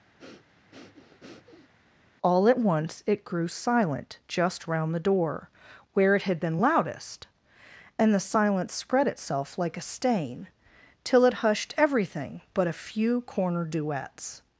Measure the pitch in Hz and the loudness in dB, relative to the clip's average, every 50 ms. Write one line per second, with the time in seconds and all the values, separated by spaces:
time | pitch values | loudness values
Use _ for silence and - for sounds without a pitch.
0 | _ _ _ _ - - - - _ _ _ _ _ _ - - - - _ 311 | _ _ _ _ -20 -20 -20 -20 _ _ _ _ _ _ -20 -20 -20 -20 _ -20
1 | - _ - _ - - 339 320 _ - - - - _ _ _ _ _ _ _ | -20 _ -20 _ -20 -20 -20 -20 _ -20 -20 -20 -20 _ _ _ _ _ _ _
2 | _ _ _ _ - 180 180 180 196 226 254 254 233 202 165 151 156 165 - - | _ _ _ _ 0 2 4 6 6 4 4 4 2 2 2 2 0 -4 -8 -6
3 | _ - 208 - _ - 185 170 165 175 - - - 240 240 240 208 160 139 127 | _ -2 -2 -2 _ -6 -4 -4 -2 -4 -6 -6 -2 0 2 2 2 2 -2 -4
4 | - _ - - _ - - 185 170 180 - - - 165 165 160 160 160 165 170 | -6 _ -20 -20 _ -6 -2 0 0 0 -2 -6 -6 -4 -2 -2 -2 -2 -2 -2
5 | 165 196 196 190 170 151 - - - _ _ _ - - - - _ _ _ 196 | 0 2 2 2 2 0 -2 -8 -12 _ _ _ -20 -20 -20 -20 _ _ _ 4
6 | 190 190 202 190 - 196 180 151 - 165 160 165 214 277 330 294 175 151 - - | 4 4 4 2 2 0 -2 0 0 -2 0 2 2 4 4 2 0 0 -6 -10
7 | - - - - - _ _ _ _ _ _ _ - - - - - - _ - | -14 -16 -16 -16 -18 _ _ _ _ _ _ _ -20 -20 -20 -20 -20 -12 _ 2
8 | 226 220 208 190 - - - 220 208 208 202 185 170 - - - - - 254 262 | 4 4 4 2 0 0 0 2 2 2 2 0 -2 -4 -8 -12 -4 0 2 2
9 | 285 - - - - - 151 139 143 - - - 175 170 - 175 - - - - | 2 2 -2 -6 -6 -4 -4 -4 -4 -4 -4 -4 -4 -4 -4 -8 -12 -12 -10 -2
10 | - 254 233 185 147 117 123 - 190 - _ _ _ _ _ - - - _ _ | 0 0 0 0 -2 -4 -8 -12 -14 -18 _ _ _ _ _ -20 -20 -20 _ _
11 | _ - - 247 247 247 - - - 220 214 - - - - - 294 302 277 240 | _ 4 4 6 6 6 2 2 0 0 0 0 -4 -6 2 2 2 4 4 0
12 | 190 - - 156 131 92 - 175 _ _ _ 196 185 170 160 - - - - 214 | 0 -2 -6 -10 -10 -10 -12 -16 _ _ _ 0 0 0 -2 -6 -12 -10 -4 -2
13 | 220 233 240 247 240 - - - 185 180 175 170 170 156 156 165 147 151 147 131 | 0 0 0 -2 -4 -4 -4 -2 -2 0 0 -2 -4 -2 -4 -4 -2 -2 -4 -6
14 | 127 - _ - - - - - _ _ _ | -6 -10 _ -14 -16 -14 -16 -18 _ _ _